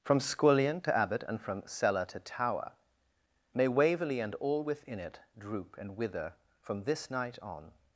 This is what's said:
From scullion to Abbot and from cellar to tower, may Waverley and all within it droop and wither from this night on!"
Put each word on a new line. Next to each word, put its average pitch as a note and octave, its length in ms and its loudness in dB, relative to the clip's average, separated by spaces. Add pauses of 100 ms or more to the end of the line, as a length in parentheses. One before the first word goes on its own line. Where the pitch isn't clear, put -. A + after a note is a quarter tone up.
From C#3 160 4
scullion C#3+ 640 4
to - 160 2
Abbot G#2+ 300 2
and G#2+ 120 -4
from G2 260 -6
cellar G2 400 0
to - 140 -12
tower, - 540 -4 (800)
may C3 140 4
Waverley C#3+ 520 4
and G#2+ 160 -2
all D3 280 0
within C#3+ 360 -6
it E2+ 200 -10 (180)
droop G2+ 400 -6
and G2 180 -10
wither F#2 380 -4 (280)
from G2+ 220 -6
this D3 280 -4
night B2 300 -4
on!" E2+ 300 -12 (240)